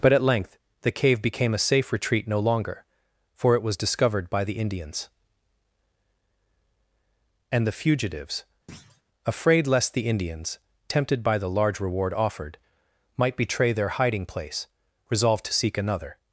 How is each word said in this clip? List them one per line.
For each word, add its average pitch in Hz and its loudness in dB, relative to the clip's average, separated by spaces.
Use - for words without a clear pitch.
But 135 8
at 131 4
length 120 0
the 120 0
cave 127 2
became 117 0
a 104 -2
safe 135 0
retreat 110 -2
no 104 0
longer, 107 -2
for 123 2
it 113 0
was 107 -4
discovered 104 0
by 101 -2
the 101 -6
Indians. 92 -6
And 117 2
the 107 -2
fugitives, 98 -2
afraid 165 2
lest 131 2
the 117 -2
Indians, 85 -4
tempted 139 0
by 110 2
the 95 -2
large 104 0
reward 92 -2
offered, 98 -2
might 127 0
betray 120 2
their 104 0
hiding 113 0
place, - -10
resolved 110 2
to - -6
seek - 0
another. 98 -4